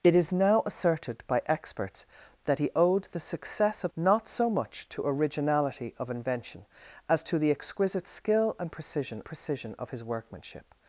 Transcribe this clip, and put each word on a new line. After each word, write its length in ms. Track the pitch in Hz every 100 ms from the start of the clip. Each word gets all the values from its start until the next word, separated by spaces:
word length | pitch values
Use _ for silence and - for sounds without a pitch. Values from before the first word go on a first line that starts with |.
It 120 | 175
is 160 | 175 170
now 320 | 180 196 220
asserted 580 | - - 175 160 - 113 -
by 160 | 123
experts 600 | - 151 - - 95 - - - - _
that 120 | - 139
he 140 | 147
owed 280 | 151 175 190
the 140 | - 170
success 640 | - 170 - - 214 208
of 100 | 175 -
not 320 | 175 220 -
so 220 | - 233
much 360 | 190 107 - -
to 160 | - 143
originality 880 | 139 151 151 147 147 143 - 120 -
of 120 | 123
invention, 560 | 120 120 123 - - 98 - - - -
as 160 | 160
to 140 | - 165
the 120 | 151
exquisite 560 | 143 - - 196 185 -
skill 480 | - - 214 220 -
and 100 | 170
precision 520 | - - 151 131 110
precision 520 | - 160 - 139 113 -
of 120 | 120
his 120 | 120
workmanship. 720 | 117 117 - 90 - - _ _